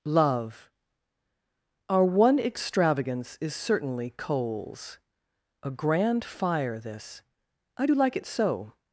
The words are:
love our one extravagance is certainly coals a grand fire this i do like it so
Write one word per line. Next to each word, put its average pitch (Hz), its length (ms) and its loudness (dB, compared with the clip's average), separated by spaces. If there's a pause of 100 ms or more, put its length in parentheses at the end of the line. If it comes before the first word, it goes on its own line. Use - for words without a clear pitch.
love 139 680 0 (1160)
our 190 160 4
one 214 360 6
extravagance 135 1000 0
is 156 160 -6
certainly 127 640 -4
coals 117 800 -6 (640)
a 143 80 -6
grand 175 560 0
fire 143 540 -2
this 110 420 -12 (560)
i 262 80 0
do 285 120 4
like 269 200 2
it - 100 -4
so 107 500 -2 (180)